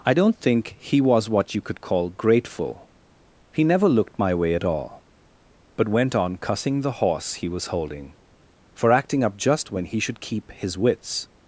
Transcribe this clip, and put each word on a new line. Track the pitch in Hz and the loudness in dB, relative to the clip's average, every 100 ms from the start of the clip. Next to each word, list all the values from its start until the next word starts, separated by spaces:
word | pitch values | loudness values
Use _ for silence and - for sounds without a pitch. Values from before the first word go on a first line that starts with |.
I | - | 2
don't | 143 208 233 | 4 4 2
think | 131 117 - - | 2 2 -2 -14
he | - 143 | 0 2
was | 135 117 110 | 4 4 4
what | 110 113 | 0 0
you | 107 | -4
could | - 104 | -6 -12
call | - 92 87 | -2 0 0
grateful; | 90 110 117 - - 69 - - _ _ _ _ _ _ | 0 4 4 2 -8 -8 -8 -18 _ _ _ _ _ _
he | - | 0
never | 156 185 196 | 2 4 4
looked | 117 101 - | 2 0 -2
my | 95 | 0
way | 90 85 | 0 0
at | 85 | 0
all, | 92 78 65 - _ _ _ _ _ _ _ - | 0 -4 -6 -14 _ _ _ _ _ _ _ -4
but | 110 | 0
went | 110 131 | 2 2
on | 113 90 92 | 0 -2 -4
cussing | - 104 143 139 | -4 -4 -2 -2
the | 139 - | -2 0
horse | 98 76 - | 0 0 -6
he | - 87 | -8 -6
was | 87 - | -6 -4
holding, | 87 76 73 69 - _ _ _ _ _ | -4 -6 -10 -14 -20 _ _ _ _ _
for | - 117 | 0 4
acting | 127 - 139 | 4 2 0
up | 113 101 | 0 0
just | 127 151 - | 0 0 -2
when | 98 | -6
he | 87 110 | -4 -4
should | - 117 | -4 -8
keep | - 107 - | -8 -8 -10
his | - 98 87 | -8 -8 0
wits. | 120 - - - - _ | 0 0 -8 -12 -12 _